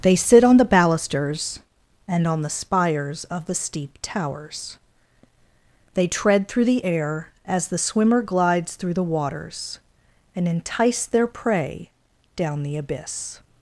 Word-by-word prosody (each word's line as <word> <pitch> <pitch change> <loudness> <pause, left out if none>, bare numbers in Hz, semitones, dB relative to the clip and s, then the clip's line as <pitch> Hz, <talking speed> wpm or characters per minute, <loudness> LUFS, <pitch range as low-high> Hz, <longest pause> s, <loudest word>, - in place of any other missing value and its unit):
They 185 -1 +6
sit 235 +6 +8
on 250 0 +9
the 255 - +7
balusters 160 -6 +1 0.5
and 170 -2 0
on 160 -1 -1
the 150 - -5
spires 155 -5 -1
of 175 -2 -8
the 185 - -5
steep 145 -5 -6
towers, 150 +2 -7 1.2
they 185 -2 +1
tread 200 +2 +2
through 240 +2 +1
the 250 -2 +1
air 155 -2 -3 0.2
as 185 -3 -1
the 175 - -4
swimmer 225 +6 +3
glides 175 -4 0
through 180 -3 -5
the 185 0 -1
waters 155 - -5 0.6
and 175 -1 -1
entice 230 +8 0
their 235 0 +2
prey 235 -1 -3 0.5
down 150 -5 -3
the 145 +1 -6
abyss. 145 -2 -8
175 Hz, 140 wpm, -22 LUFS, 155-200 Hz, 1.2 s, on